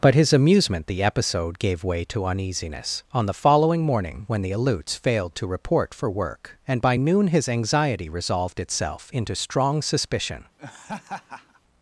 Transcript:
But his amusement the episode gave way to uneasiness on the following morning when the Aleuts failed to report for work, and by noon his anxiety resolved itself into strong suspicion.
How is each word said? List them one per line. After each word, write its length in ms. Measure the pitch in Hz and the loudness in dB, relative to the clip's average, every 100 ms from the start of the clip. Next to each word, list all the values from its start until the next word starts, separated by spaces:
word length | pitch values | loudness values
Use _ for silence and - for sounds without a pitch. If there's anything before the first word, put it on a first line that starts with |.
But 140 | 139 | 6
his 180 | 131 151 | 6 6
amusement 540 | 143 147 202 - 87 78 | 6 6 6 4 -4 -4
the 160 | 92 | 0
episode 560 | 101 - - 92 85 87 | 0 0 -2 -2 -4 -2
gave 240 | 104 87 | -2 0
way 200 | 92 85 | -2 -2
to 200 | 85 110 | -2 -4
uneasiness 760 | 92 95 95 90 82 65 - - _ | -2 -2 -4 -6 -8 -8 -8 -8 _
on 140 | 127 101 | -2 -2
the 80 | |
following 480 | 92 147 151 160 170 | 2 4 6 4 2
morning 400 | 156 117 87 - | 0 0 -2 -10
when 160 | 107 110 | -4 -4
the 100 | 92 | -2
Aleuts 460 | 101 135 92 - - | 0 0 -2 -4 -4
failed 380 | 135 113 87 | 0 0 -2
to 100 | - | -6
report 480 | 92 92 - 165 95 | -6 -6 0 0 0
for 160 | - 120 | -4 -4
work, 480 | 98 85 57 - - | -2 -4 -6 -18 -16
and 160 | - 127 | -4 0
by 140 | 127 | 2
noon 340 | 127 143 196 202 | 2 2 2 4
his 200 | 160 131 | 2 0
anxiety 600 | 117 110 151 151 104 82 | -2 0 0 0 -2 -6
resolved 520 | 85 - 92 90 - | -6 -2 -2 -2 -6
itself 500 | 90 - 80 76 - | -6 -4 -4 -8 -8
into 240 | 131 101 | -6 -4
strong 480 | 95 - 139 135 151 | -6 -4 0 0 0
suspicion. 600 | - 151 - 113 - 67 - _ 139 - - 196 - 196 _ 131 _ _ _ _ | -2 -2 -2 -4 -6 -10 -16 _ -20 -18 -14 -14 -10 -14 _ -20 _ _ _ _